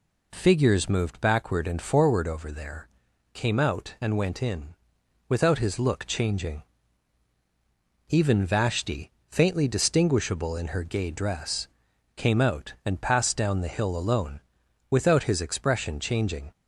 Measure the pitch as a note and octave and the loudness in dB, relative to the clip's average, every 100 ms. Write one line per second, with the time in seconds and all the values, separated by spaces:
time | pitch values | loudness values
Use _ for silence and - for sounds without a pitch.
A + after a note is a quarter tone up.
0 | _ _ _ - F3+ E3+ C3+ G2 - G2 | _ _ _ 2 4 6 6 4 2 0
1 | F2 - A2+ A2+ - F2 E2 E2+ - C#3+ | 0 0 0 0 0 -2 -2 -6 0 4
2 | D#3 G#2+ E2 D#2+ D2+ D2 D2 D#2+ - _ | 4 2 -2 -6 -8 -10 -10 -14 -16 _
3 | _ _ _ - A#2+ A2 D3 F#2 - - | _ _ _ -6 -2 2 0 -2 -8 -6
4 | A2+ G#2+ F#2+ F2 B2 F2 D2+ - _ _ | -2 0 -2 -2 -4 -4 -10 -18 _ _
5 | _ _ _ B2+ E3 D#3+ A2 - B2+ - | _ _ _ 2 2 2 0 0 -2 -2
6 | - - A2+ G2 A2 D2 - _ _ _ | -6 -2 -2 -2 -4 -8 -14 _ _ _
7 | _ _ _ _ _ _ _ _ _ _ | _ _ _ _ _ _ _ _ _ _
8 | _ D#3 D3+ G#2+ F#2 G#2 A#2 - - D2 | _ 2 4 2 2 2 2 0 -6 -8
9 | E2 _ _ - F3 E3+ C#3 G#2 - D#3+ | -10 _ _ 2 2 2 0 0 2 2
10 | E3+ B2+ - F2 E2 E2 E2+ F2 E2+ G2+ | 4 2 0 -4 -4 -4 -4 -4 -4 -4
11 | F2+ D#2 G2+ E2+ - - - _ _ _ | -4 -4 -4 -4 -6 -8 -8 _ _ _
12 | _ - A#2+ A2 C3 D2 - - G#2 F#2+ | _ -2 2 4 2 0 -12 -10 -6 -4
13 | - B2 - - G#2 F#2+ F2 - G#2 E2+ | 0 0 0 -2 0 0 -2 -4 -4 -2
14 | F#2 A#2+ C#2+ C#2+ _ _ _ _ _ C3 | 0 0 -2 -10 _ _ _ _ _ 0
15 | F3 D#3 - F#2 E2+ - C#3 B2 - D2+ | 4 2 2 -2 -2 -4 -2 -2 -4 -6
16 | - A#2 G#2+ D2+ C#2 _ | -2 0 0 -4 -10 _